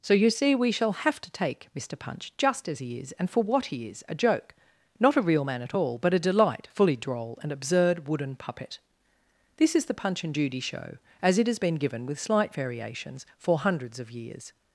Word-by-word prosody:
So 200 - +5
you 220 +3 +6
see 280 +5 +4
we 245 -2 +2
shall 220 0 +1
have 305 +8 0
to - - -13
take - - -5
Mister - - -8
Punch - - -11
just 270 -3 +1
as 155 -4 -5
he 120 -2 -8
is 135 +2 -12
and 185 +1 -3
for 235 +4 +2
what 255 +5 +1
he 120 -6 -8
is, - - -13
a 160 - -6
joke, 230 +7 +1 0.4
not 265 +6 +6
a 280 - +5
real 155 - +2
man 130 -3 -4
at 125 +10 -8
all, 125 -11 -1
but 180 +1 +2
a 185 - +5
delight 185 +5 +3
fully 195 -8 +4
droll 115 -1 -7
and 150 - -6
absurd 175 +3 +2
wooden 145 -3 -4
puppet. - - -11 0.8
This 320 +2 +4
is 315 - +3
the 255 - -3
Punch 185 -4 -4
and 155 -2 -5
Judy 140 -3 -1
show - - -7 0.2
as 185 +4 +4
it 235 - +3
has 235 -2 +1
been 175 -6 0
given 135 -6 -3
with 145 +3 -6
slight 215 -1 +1
variations 125 0 -8
for 170 -3 +1
hundreds 130 - -2
of 120 -2 -11
years. 120 0 -13
170 Hz, 225 wpm, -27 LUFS, 130-215 Hz, 0.8 s, you